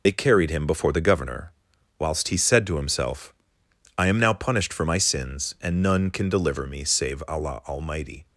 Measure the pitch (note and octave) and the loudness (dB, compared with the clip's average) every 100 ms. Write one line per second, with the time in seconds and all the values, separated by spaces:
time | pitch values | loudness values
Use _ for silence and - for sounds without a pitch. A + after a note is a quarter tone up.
0 | - G2+ C#3+ G#2 E2 D#2 D2+ D#2+ D2+ E2 | 2 2 4 4 4 0 -2 0 2 2
1 | E2 F2+ B1+ A#1+ - _ _ _ _ _ | 2 2 0 -10 -14 _ _ _ _ _
2 | D#2+ D#2 - F2+ - A#2+ G2 D#2 C#2+ - | -2 -2 -2 0 4 4 4 -2 -2 -2
3 | B1+ B1+ - _ _ _ _ _ _ - | -4 -6 -14 _ _ _ _ _ _ 0
4 | F#2 A2 A2+ G#2+ - A#2+ F#2 - E2 E2+ | 2 4 4 2 0 0 -2 -2 0 2
5 | - C#2+ B1+ C#2 - - F2 F2 F#2+ F#2+ | 0 -2 -6 -8 -10 -8 -2 0 2 2
6 | F#2+ - G2 G2 D#2+ C#2 C2+ C#2 C2+ - | 2 -2 0 2 2 -2 -6 -6 -2 -2
7 | C2+ C#2 - D#2+ D2+ B1 - C#2+ D#2 D#2 | -2 -4 -6 -4 -4 -8 -8 -8 -6 -6
8 | C2+ C2+ - | -8 -14 -20